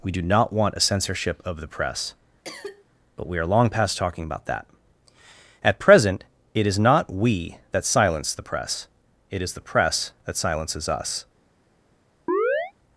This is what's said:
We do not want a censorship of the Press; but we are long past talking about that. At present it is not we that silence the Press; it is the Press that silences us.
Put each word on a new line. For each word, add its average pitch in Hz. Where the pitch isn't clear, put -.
We 95
do 90
not 101
want 104
a 85
censorship 92
of 82
the 80
Press; -
but -
we 87
are 82
long 110
past 107
talking 85
about 76
that. -
At 104
present 113
it 107
is 98
not 127
we 95
that 92
silence 82
the -
Press; -
it 95
is 90
the 85
Press -
that -
silences 80
us. -